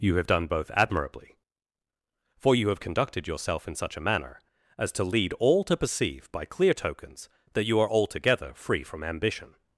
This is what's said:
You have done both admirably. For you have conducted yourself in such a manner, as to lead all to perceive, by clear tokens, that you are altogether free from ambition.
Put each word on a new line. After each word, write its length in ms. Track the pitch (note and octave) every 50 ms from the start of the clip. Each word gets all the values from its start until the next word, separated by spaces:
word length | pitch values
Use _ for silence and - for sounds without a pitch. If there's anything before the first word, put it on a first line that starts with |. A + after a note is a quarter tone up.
| G#2+
You 120 | G2 E2+
have 140 | F2+ F2
done 200 | - F#2 E2+ E2
both 240 | D2+ F2 D#2+ D#2 - -
admirably. 600 | G2+ A2 - G2+ D#2+ C#2+ C2 - - - - - _ _ _ _ _ _ _ _ _ _ _ _ _ _ _ _ _ _ _ _
For 180 | _ - C3+ B2+
you 140 | B2 G#2+ G#2
have 100 | G2+ -
conducted 480 | - F#2+ E2+ - C#3 - - - -
yourself 400 | F2 D#2 C#2+ - - E2+ D#2+ -
in 80 | - D2+
such 220 | - E2+ E2 -
a 100 | D#2 D2+
manner, 320 | G2 A2 F2 C#2 B1+ - - _ _ _ _ _ _ _
as 160 | - A2+ F#2+
to 100 | - -
lead 300 | G2 F#2 F#2+ A2+ F#2+ E2+ - -
all 240 | A2+ C3 E3 G3 G3
to 100 | - F3
perceive, 540 | - - B2+ - - A#2+ F2 C2+ C2 - -
by 140 | - F2+ D2+
clear 280 | - - - F#3 F#3+
tokens, 560 | - - - E2 C#2+ - - C#2 - - - _ _ _ _ _
that 120 | _ A2 G#2+
you 160 | A2 A2 G#2+
are 80 | A2 G2
altogether 640 | A2 A2 G#2 - - - - B2+ B2+ - D#2+ C2+ -
free 300 | - - - A2+ D#2 C2+
from 180 | - - D#2
ambition. 560 | D#2 D#2+ E2 D#2+ F#2+ A2 - - F2 - _ _ _ _ _